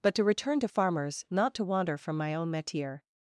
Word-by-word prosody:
But 200 -1 +4
to 215 - +5
return 265 +8 +3
to 230 - +2
farmers 170 -9 0
not 205 +8 +2
to 220 - 0
wander 185 -6 0
from 155 +1 -5
my 155 0 -1
own 165 0 -2
metier. 145 -3 -4
180 Hz, 225 wpm, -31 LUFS, 155-205 Hz, -, to